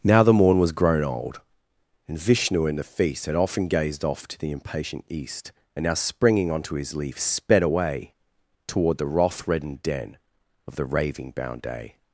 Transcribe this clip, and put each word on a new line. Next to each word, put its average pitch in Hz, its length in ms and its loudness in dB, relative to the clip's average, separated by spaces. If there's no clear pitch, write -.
Now 110 200 8
the 110 100 8
morn 95 240 8
was 87 140 4
grown 80 320 2
old, 62 380 -6
and 80 100 -8
Vishnu 87 480 2
in 76 100 0
the 73 80 -6
feast - 440 -2
Had 76 80 -4
often 92 320 0
gazed 78 360 -2
off 73 260 -4
to - 100 -14
the 78 100 -6
impatient 76 600 -8
East; - 420 -10
And 76 80 -4
now, 85 100 0
springing 104 560 2
onto 80 240 -4
his 71 220 -8
leaf, 71 240 -6
sped - 420 2
away 78 540 -2
Toward 82 300 0
the 76 80 -4
wrath 87 420 0
reddened 76 360 -4
den 64 340 -6
of - 100 -14
the 73 100 -4
raving, 69 460 -4
bound 62 280 -8
Day. 58 360 -10